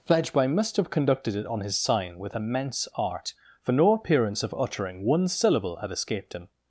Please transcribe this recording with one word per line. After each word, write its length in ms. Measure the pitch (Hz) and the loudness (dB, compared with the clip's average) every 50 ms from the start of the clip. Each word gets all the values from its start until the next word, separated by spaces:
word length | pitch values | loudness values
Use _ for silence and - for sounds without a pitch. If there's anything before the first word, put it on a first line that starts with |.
| _ | _
Fledgeby 420 | - 170 165 156 - - 143 131 | 2 2 2 2 2 2 2 2
must 300 | 131 147 196 220 - - | 4 2 0 0 0 0
have 120 | - 180 - | -2 -2 0
conducted 460 | - 160 143 131 135 - - 120 98 | 0 2 2 2 2 2 0 -4 -2
it 100 | 104 107 | -2 -4
on 160 | - 117 107 | -4 -4 -4
his 160 | 98 101 98 | -4 -4 -2
sign 400 | - - - 120 104 92 87 87 | -2 0 2 0 0 0 -4 -8
with 180 | 87 95 101 - | -8 -10 -6 -6
immense 520 | 113 107 110 123 131 135 139 123 - - - - | -4 -4 -2 -2 -4 -4 -4 -6 -6 -8 -6 -4
art, 380 | - 110 92 90 - - - - _ _ - - _ | -4 -4 -2 -4 -6 -8 -10 -12 _ _ -20 -20 _
for 100 | _ - | _ 0
no 220 | 123 135 165 202 220 | 4 6 6 6 4
appearance 500 | 220 - - 160 131 113 104 98 - - | 2 2 2 4 4 4 2 0 -4 -4
of 120 | - - | -4 -2
uttering 460 | - 131 - - - 98 92 92 92 98 | -2 -4 -4 -2 -4 -6 -6 -6 -2 0
one 240 | 113 151 175 185 | 2 2 2 2
syllable 500 | 180 - - - 214 160 113 98 90 85 | 0 0 2 2 2 2 2 0 -4 -6
had 140 | - - 95 | -6 -8 -6
escaped 420 | 92 - - - 113 98 - _ - | -6 -6 -4 -4 -4 -6 -6 _ -12
him. 160 | 87 90 - _ _ _ _ | -12 -12 -12 _ _ _ _